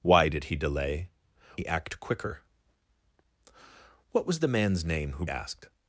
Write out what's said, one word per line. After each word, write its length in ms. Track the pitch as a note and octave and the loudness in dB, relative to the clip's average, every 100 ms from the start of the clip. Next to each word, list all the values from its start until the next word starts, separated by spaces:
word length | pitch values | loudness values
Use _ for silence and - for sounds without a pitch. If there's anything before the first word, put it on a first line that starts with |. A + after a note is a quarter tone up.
Why 280 | E2+ F2 D#2+ | 8 6 6
did 160 | D2 | 0
he 100 | - | -4
delay? 540 | D2+ D2+ C#2+ C#2 D2+ F2+ _ _ _ - - | -4 -2 -2 -2 -4 -8 _ _ _ -16 -10
He 80 | F2 | -4
act 320 | E2 - - | -4 -6 -14
quicker?"" 440 | - A#2+ - D#2+ _ _ _ _ _ _ _ _ _ _ - - - - - _ _ | -6 -4 -4 -10 _ _ _ _ _ _ _ _ _ _ -20 -20 -20 -20 -20 _ _
What 140 | A#3 | -2
was 140 | - E3 | 0 0
the 80 | D3+ | 2
man's 380 | A#2 G#2 F2+ | 2 2 0
name 280 | E2 D#2+ D2 | 0 -2 -4
who 120 | C2+ - | -6 -6
asked. 420 | C2+ - - - _ | -6 -8 -14 -18 _